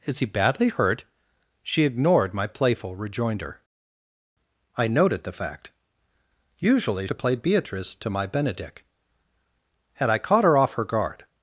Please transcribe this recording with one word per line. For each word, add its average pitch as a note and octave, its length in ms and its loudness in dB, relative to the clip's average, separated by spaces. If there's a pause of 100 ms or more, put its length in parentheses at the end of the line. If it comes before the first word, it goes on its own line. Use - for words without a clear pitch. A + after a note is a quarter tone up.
"Is C3+ 120 -4
he C3 80 0
badly A#2 440 2
hurt?" G#2+ 360 0 (560)
She - 240 0
ignored B2+ 480 2
my G2+ 140 -2
playful A2 480 0
rejoinder. G#2 640 -6 (1120)
I A#2+ 120 0
noted A#2+ 380 2
the F#2 120 -8
fact. D#2 320 -10 (880)
Usually E3 500 0
to - 80 -4
play B2+ 220 0
Beatrice C3+ 600 -2
to - 140 -6
my G2 160 -2
Benedick. G2+ 580 -6 (1120)
Had B2 160 0
I A2 80 2
caught A3 240 2
her D#3+ 140 6
off C3+ 160 4
her A2+ 120 -4
guard? G2+ 400 -4 (180)